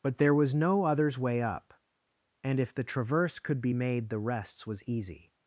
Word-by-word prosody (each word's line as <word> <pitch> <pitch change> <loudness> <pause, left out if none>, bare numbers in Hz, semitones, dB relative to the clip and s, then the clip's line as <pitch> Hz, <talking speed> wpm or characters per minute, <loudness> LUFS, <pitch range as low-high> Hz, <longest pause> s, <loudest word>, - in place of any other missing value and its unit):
But 135 -3 -1
there 145 -1 +6
was 145 -2 +4
no 180 +6 +3
others 150 -3 +2
way 125 -2 0
up, 115 -2 -4 0.7
and 135 0 0
if 125 -5 -1
the 135 - -3
traverse 145 +8 0
could 145 -5 -2
be 125 0 0
made 125 -2 -1
the 110 - -3
rests 110 -2 -5
was 105 -2 -8
easy. 110 -9 -6
130 Hz, 200 wpm, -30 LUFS, 120-145 Hz, 0.7 s, there